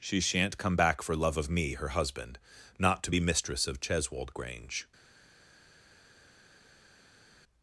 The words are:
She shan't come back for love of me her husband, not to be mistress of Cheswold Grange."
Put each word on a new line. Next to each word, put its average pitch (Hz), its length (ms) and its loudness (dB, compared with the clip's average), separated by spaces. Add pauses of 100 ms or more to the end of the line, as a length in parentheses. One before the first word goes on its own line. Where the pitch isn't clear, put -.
She 98 160 0
shan't 92 380 2
come 95 180 0
back 82 280 4
for 82 120 0
love 78 220 2
of 76 100 0
me 76 280 0
her 76 140 -4
husband, 65 500 -2 (400)
not 92 240 4
to - 80 -2
be 87 100 2
mistress 82 480 0
of 71 140 -6
Cheswold 76 520 -2
Grange." 60 540 -8 (2750)